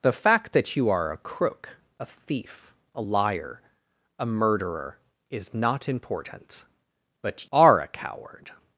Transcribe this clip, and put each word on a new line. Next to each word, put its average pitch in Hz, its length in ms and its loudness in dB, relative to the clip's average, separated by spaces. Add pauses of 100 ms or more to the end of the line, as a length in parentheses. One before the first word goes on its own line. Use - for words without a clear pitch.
The 131 80 6
fact 220 420 2
that - 220 2
you 127 140 2
are 85 220 0
a 78 60 -6
crook, - 600 -6 (220)
a 120 80 -8
thief, - 680 -10 (220)
a 117 60 -6
liar, 101 640 -2 (560)
a 131 80 -4
murderer 98 720 0 (320)
is 107 240 -10
not 117 360 0
important. - 760 -8 (580)
But - 300 -8
are 139 300 8
a 73 60 -8
coward! - 640 -14 (260)